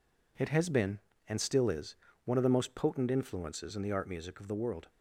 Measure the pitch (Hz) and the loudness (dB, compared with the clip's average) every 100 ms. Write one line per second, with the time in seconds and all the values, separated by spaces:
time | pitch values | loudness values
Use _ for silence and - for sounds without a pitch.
0 | _ _ _ - 135 156 175 131 98 101 | _ _ _ -6 2 2 4 2 2 -2
1 | _ _ - 107 - 135 120 78 76 - | _ _ -6 -4 2 4 4 0 -6 -16
2 | - _ - 127 127 127 - - - - | -20 _ -2 2 4 4 2 -2 -2 0
3 | 123 131 127 95 82 - 82 104 101 98 | 0 0 -2 -6 -6 -8 -8 -4 -2 -2
4 | 95 85 87 - 101 107 120 85 - _ | -2 -6 -8 -12 -6 -4 -4 -6 -10 _